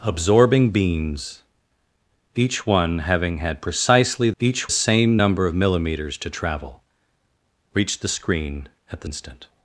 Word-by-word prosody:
Absorbing 115 +7 +4
beams, 80 -8 -3 0.9
each 125 +1 -1
one 85 -5 +1
having 85 0 -1
had 80 -1 -6
precisely 125 -2 +2
each 125 0 -1
same 115 0 +3
number 100 -3 +2
of 85 - -3
millimeters 80 -5 -2
to - - -8
travel, 75 -6 -7 0.9
reached - - -1
the - - -5
screen 70 -3 -4 0.2
at - - -13
the - - -11
instant. 75 0 -12
90 Hz, 125 wpm, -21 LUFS, 80-115 Hz, 0.9 s, Absorbing